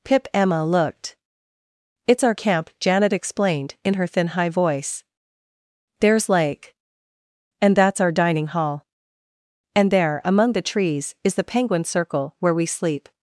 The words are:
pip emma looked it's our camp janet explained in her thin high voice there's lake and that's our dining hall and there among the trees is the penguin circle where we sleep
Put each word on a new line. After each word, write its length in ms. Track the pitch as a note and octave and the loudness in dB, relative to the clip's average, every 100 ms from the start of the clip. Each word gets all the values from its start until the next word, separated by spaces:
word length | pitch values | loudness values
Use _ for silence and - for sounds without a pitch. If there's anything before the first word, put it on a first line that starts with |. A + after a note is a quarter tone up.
pip 240 | - C4+ - | 2 0 0
emma 320 | G3 F#3+ D#3+ | 0 2 0
looked 500 | D#3+ F3+ D3+ - - _ _ _ _ _ _ _ _ _ - | 0 0 0 -4 -18 _ _ _ _ _ _ _ _ _ 0
it's 160 | B3 | 2
our 120 | B3 | 2
camp 380 | G#3+ A3 E3+ E3 _ | 0 0 0 -2 _
janet 340 | F#3+ F#3 G3+ | 0 2 2
explained 640 | G3 - - G3 D3+ C#3 - | 0 -6 -2 0 0 -6 -6
in 100 | F#3+ | -4
her 120 | G3 F3 | -2 -2
thin 220 | - E3+ | -2 -2
high 200 | F3 F3 | -2 -2
voice 540 | F3 F3 C#3 C#3+ - _ _ _ _ _ _ _ _ _ _ | 0 0 -2 -6 -12 _ _ _ _ _ _ _ _ _ _
there's 280 | G#3 A3 - | 2 2 2
lake 460 | F3+ D3+ - - _ _ _ _ _ _ _ _ _ | 0 0 -4 -16 _ _ _ _ _ _ _ _ _
and 160 | G3+ G3 | 2 4
that's 240 | F#3+ - | 2 2
our 100 | F3+ | -2
dining 360 | D#3+ E3+ D#3+ D3+ | 2 0 0 -2
hall 400 | E3+ D3+ D3 _ _ _ _ _ _ _ _ _ | -4 -4 -6 _ _ _ _ _ _ _ _ _
and 160 | G#3 G3 | 0 2
there 320 | F#3+ D#3+ D3 | 2 0 -2
among 300 | - G3 A#3+ | 0 2 2
the 80 | G#3 | 0
trees 540 | - G#3+ F3+ D3 - - | -4 -2 -2 -2 -6 -4
is 120 | G3 | -4
the 80 | F#3+ | -2
penguin 400 | F#3 A#3+ B3 F3 | -4 -2 0 -2
circle 520 | E3+ F#3 E3+ D3 C#3 _ | -2 -4 -2 -4 -6 _
where 140 | F3+ | -2
we 120 | E3 | 0
sleep 440 | E3 - F3 C#3+ - _ | -2 -2 -4 -4 -8 _